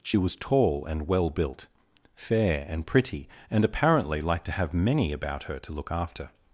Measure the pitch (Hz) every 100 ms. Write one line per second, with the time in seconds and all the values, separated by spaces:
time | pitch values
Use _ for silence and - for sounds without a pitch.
0 | - 104 92 - - 135 104 73 76 78
1 | 76 92 82 76 76 65 - _ _ _
2 | _ _ - 113 104 73 71 82 80 135
3 | 127 82 - - - 110 110 - 151 156
4 | 76 76 80 85 - 87 82 85 101 147
5 | 85 71 73 71 - 67 - 76 - 85
6 | 85 - 71 _ _